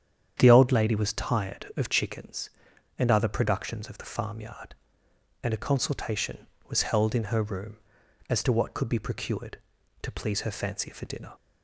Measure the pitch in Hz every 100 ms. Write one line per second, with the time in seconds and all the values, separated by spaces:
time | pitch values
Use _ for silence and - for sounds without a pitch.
0 | _ _ _ - 127 120 127 120 110 107
1 | 107 - - 117 95 - - - 123 -
2 | - - - - - _ - _ _ -
3 | 120 110 107 - 107 98 - 107 107 -
4 | - - 107 107 110 - - - _ _
5 | _ _ _ _ 120 110 - 135 - 139
6 | - 107 - - - _ - 117 - 110
7 | 110 117 107 113 107 95 104 107 _ _
8 | _ _ - 123 - 113 - - 117 113
9 | - 104 - 110 - - _ _ _ _
10 | - - 110 104 110 - 98 98 - -
11 | - - - - _ _